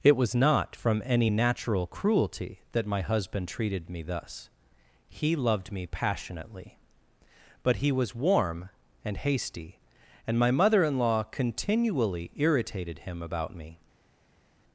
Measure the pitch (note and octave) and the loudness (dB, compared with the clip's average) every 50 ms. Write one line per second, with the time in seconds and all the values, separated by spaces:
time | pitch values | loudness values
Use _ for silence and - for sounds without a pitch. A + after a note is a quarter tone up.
0 | - C#3+ C#3+ A#2+ B2+ G#2+ - A#2+ B2+ D3+ D3 G#2 - - - - - A#2 G#2+ A2 | 8 8 6 6 2 2 2 4 4 4 4 2 0 -2 -10 -2 0 0 0 0
1 | - - B2 A#2+ A#2 A2 G#2 G#2+ A#2 A#2+ A#2+ - - A#2+ G#2+ F#2 F2+ - - - | 0 0 2 4 4 4 4 2 2 0 0 -2 -2 0 0 0 0 -2 -6 -2
2 | - G#3 A3+ F3 G#2+ F#2 - - F#2 F#2+ G2+ - - _ - A#2 G#2+ G#2 G#2 G2 | 0 2 2 2 2 0 -2 -8 -10 -10 -10 -16 -20 _ -4 -2 0 0 -2 -2
3 | F2 - A2 A2 F#2+ - - G2+ F2+ - - - A2+ G#2+ G2 F#2 E2 F2+ F2+ E2+ | 0 0 0 0 -2 -2 -4 -4 -4 -4 -4 -4 -2 -2 -2 -4 -4 -6 -8 -8
4 | D#2+ D#2+ F2+ E2+ - - - - - - _ _ _ _ _ _ _ _ _ _ | -4 -4 -4 -4 -6 -8 -16 -18 -18 -20 _ _ _ _ _ _ _ _ _ _
5 | _ _ - - D3+ D3+ E3 D3+ B2+ A#2 A2 G2+ F#2+ - G#2 F#2+ F2+ - - - | _ _ -8 -4 0 0 0 2 2 2 0 0 -2 -6 -6 -6 -6 -6 -4 -2
6 | C3+ G#2+ G2+ - - - F2+ E2 D#2+ - A2 F#2+ - A2+ - _ _ _ _ _ | -2 -2 -2 -4 -6 -10 -10 -10 -10 -12 -14 -16 -16 -16 -20 _ _ _ _ _
7 | _ _ _ _ _ _ _ - - - - _ _ B2+ A#2+ - B2+ D3 C3+ C3 | _ _ _ _ _ _ _ -20 -20 -20 -20 _ _ 0 2 2 2 2 2 2
8 | B2+ A2 - A2+ C3 F3 G3+ D3+ G2 E2+ E2 E2+ F2+ F#2+ _ _ _ _ _ _ | 0 -2 -2 -2 2 2 4 4 2 0 -2 -6 -10 -12 _ _ _ _ _ _
9 | - A2 G2+ - - C#3+ C#3+ B2+ - - - E2+ D#2+ E2 - _ _ _ _ _ | -6 -6 -4 -2 -2 0 -2 -2 -4 -6 -10 -12 -12 -12 -16 _ _ _ _ _
10 | - - - - _ - A2+ A#2 A#2+ B2 B2+ C#3+ F#3 G#3+ G#3+ G3+ E3+ D3+ C#3 C3 | -20 -20 -20 -10 _ -2 0 2 2 2 4 4 4 4 4 4 4 2 2 2
11 | A#2+ A#2 A2+ A2 A2 - - - B2+ A#2+ A2 - - - G#3 A#3 A#3 A#3 F#3 C#3 | 2 2 2 0 -2 -4 -4 -2 -2 -2 -2 -4 -2 0 0 0 0 0 2 2
12 | A#2 G2+ F2+ E2+ E2+ - - - C#3+ E3 D#3 B2+ A2+ - - G2 F2 E2+ E2 - | 0 0 0 -4 -6 -8 -4 0 0 2 2 2 0 -2 -6 -6 -6 -6 -8 -8
13 | - F#2+ F2 E2+ E2+ E2 F2 E2 D#2+ - - E2 D#2 D#2+ E2 - _ _ _ _ | -8 -8 -6 -6 -6 -4 -4 -4 -4 -4 -6 -12 -12 -14 -16 -20 _ _ _ _
14 | _ _ _ _ _ _ _ _ _ _ _ _ _ _ | _ _ _ _ _ _ _ _ _ _ _ _ _ _